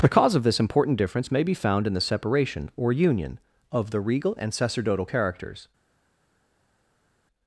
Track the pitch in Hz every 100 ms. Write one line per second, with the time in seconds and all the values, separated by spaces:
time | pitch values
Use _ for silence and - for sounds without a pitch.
0 | 147 - 262 170 117 - 110 143 143 117
1 | 98 123 123 135 165 185 107 98 104 92
2 | - 107 107 143 135 - 71 - 120 127
3 | 175 110 69 62 _ _ _ 123 107 110
4 | 101 131 190 - 107 - 120 - 110 95
5 | 90 127 98 87 - 101 - _ _ _
6 | _ _ _ _ _ _ _ _ _ _
7 | _ _ _ _